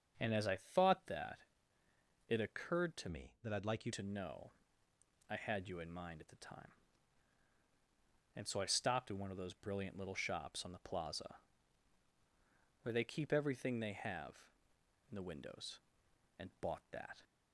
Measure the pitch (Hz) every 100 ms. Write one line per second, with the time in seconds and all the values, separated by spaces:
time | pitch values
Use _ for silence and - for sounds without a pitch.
0 | _ - 113 110 104 95 - - 190 185
1 | - 82 60 - - _ _ _ _ _
2 | _ _ - 113 104 - - 175 175 -
3 | 98 76 65 - 113 104 101 110 117 113
4 | 101 101 87 - - - _ _ _ _
5 | _ _ - 107 - 104 95 90 82 87
6 | 87 80 - - - - - - - _
7 | _ _ _ _ _ _ _ _ _ _
8 | _ _ _ - 104 104 95 - 127 127
9 | - 98 98 95 90 - 104 98 95 95
10 | 95 92 - 87 73 - 90 87 - 90
11 | 78 - - - _ _ _ _ _ _
12 | _ _ _ _ _ _ _ _ 120 117
13 | 117 - 147 151 147 127 131 120 110 98
14 | 113 87 69 - - _ _ _ _ _
15 | _ 101 90 76 - - - - _ _
16 | _ _ _ - 95 - 85 - _ -
17 | - - - _ _